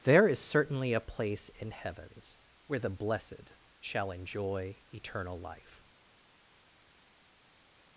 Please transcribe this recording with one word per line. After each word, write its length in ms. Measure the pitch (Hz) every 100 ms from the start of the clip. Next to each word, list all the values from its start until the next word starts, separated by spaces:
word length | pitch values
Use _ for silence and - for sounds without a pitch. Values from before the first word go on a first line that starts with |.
There 240 | 131 160 208
is 120 | 143
certainly 540 | - 151 - 135 131
a 60 | 113
place 500 | - - 107 104 -
in 200 | - 110
heavens 680 | - 98 92 - - - - - - -
where 120 | 135
the 80 | 113
blessed 640 | 95 104 110 - - - - - -
shall 300 | - 110 98
enjoy 680 | 90 92 107 98 98 95 101 -
eternal 440 | 107 - 107 90 87
life." 460 | 85 82 - - - - - - - - - - - - - - - - - - - - - - -